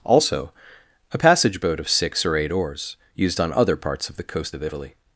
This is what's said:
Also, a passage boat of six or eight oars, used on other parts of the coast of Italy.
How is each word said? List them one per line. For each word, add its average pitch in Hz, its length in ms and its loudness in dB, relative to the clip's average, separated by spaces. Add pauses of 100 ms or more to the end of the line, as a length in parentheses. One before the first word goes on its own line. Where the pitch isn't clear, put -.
Also, 110 480 4 (600)
a - 60 -6
passage 127 440 4
boat 80 200 0
of - 100 -10
six - 340 -2
or 82 120 2
eight 76 160 0
oars, 82 440 -4 (200)
used 92 240 0
on 82 120 0
other 92 240 2
parts 69 320 -6
of - 80 -14
the - 80 -10
coast - 320 -8
of 76 80 -10
Italy. 73 360 -8 (180)